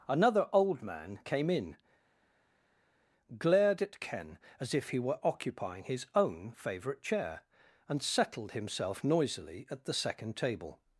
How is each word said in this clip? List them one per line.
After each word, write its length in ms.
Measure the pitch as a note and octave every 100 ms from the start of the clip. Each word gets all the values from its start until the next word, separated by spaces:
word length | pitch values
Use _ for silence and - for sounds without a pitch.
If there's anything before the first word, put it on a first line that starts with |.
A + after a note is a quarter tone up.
| -
Another 420 | C#3+ A3+ G#3 -
old 300 | G3 G3 D3
man 380 | G#2 D#2+ E2 G2+
came 260 | - C#3+ D#3
in, 280 | F3 F2 D2+ _ _ _ _ _ _ _ _ _ _ _ _ _ _ _ A2+
glared 420 | E3 F#3+ G3+ F#3+
at 200 | G3 -
Ken 380 | - G#2+ D#2+ F2 - -
as 140 | B2+
if 160 | D3 -
he 100 | B2+
were 200 | B2 D3+
occupying 600 | E3+ - C3 - F#2 F#2
his 220 | F#2+ B2+ -
own 380 | G#3 F#3 E2 G2+
favorite 500 | - A#2 F#2+ G#2+ C#3+
chair, 420 | - G#3+ E2+ D#2+ _ _ - _ -
and 140 | D3
settled 500 | - - G#3 - G#2
himself 500 | A#2 G2+ - F#2 G2
noisily 640 | C3+ E3 C#3 - D#2 F2 -
at 160 | C#3 -
the 80 |
second 420 | - G2+ - G#2+ -
table. 460 | C3+ G#2+ E2+ - _